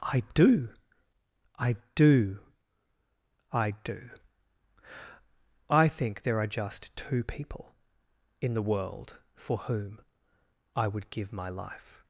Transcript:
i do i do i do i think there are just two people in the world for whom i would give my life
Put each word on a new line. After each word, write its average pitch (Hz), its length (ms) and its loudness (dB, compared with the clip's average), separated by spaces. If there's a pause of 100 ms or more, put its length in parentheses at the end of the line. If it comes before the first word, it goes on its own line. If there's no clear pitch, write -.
i - 180 0 (120)
do 165 400 6 (840)
i 123 160 0 (180)
do 123 460 6 (1120)
i 107 200 0 (120)
do 110 260 -10 (1600)
i 156 200 6
think 113 340 -4
there 113 160 0
are 107 80 0
just - 480 -8
two 123 300 -4
people - 500 -12 (680)
in 120 120 -2
the 110 100 0
world 98 560 -4 (160)
for - 220 -4
whom 104 440 -6 (760)
i 117 100 0
would 101 220 -6
give 101 240 -8
my 92 160 -8
life - 600 -12